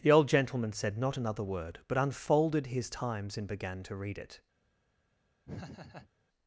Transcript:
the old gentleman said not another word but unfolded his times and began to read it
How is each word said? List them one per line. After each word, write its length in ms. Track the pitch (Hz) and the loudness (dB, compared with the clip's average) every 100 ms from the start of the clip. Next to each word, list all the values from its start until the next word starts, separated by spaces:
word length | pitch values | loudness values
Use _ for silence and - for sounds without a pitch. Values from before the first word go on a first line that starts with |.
the 80 | 147 | 8
old 160 | 151 143 | 8 8
gentleman 440 | 143 131 127 110 | 4 4 -2 -2
said 260 | 104 107 107 | -2 -4 0
not 220 | 131 135 | -2 0
another 260 | 113 107 | -4 -2
word 360 | 98 92 82 - - | -4 -4 -6 -10 -2
but 80 | 127 | 0
unfolded 680 | 139 - - 151 160 151 131 | 0 -2 4 4 6 0 -2
his 220 | 123 113 | -4 -4
times 480 | - 123 107 101 - | -6 -4 -4 -6 -6
and 120 | 101 | -6
began 340 | 101 95 92 | -6 -6 -8
to 140 | 95 98 | -8 -6
read 240 | 101 95 | -6 -8
it 220 | - - _ _ _ _ _ _ _ _ _ _ - - 156 - - 160 117 _ _ _ | -12 -16 _ _ _ _ _ _ _ _ _ _ -14 -14 -12 -16 -16 -18 -20 _ _ _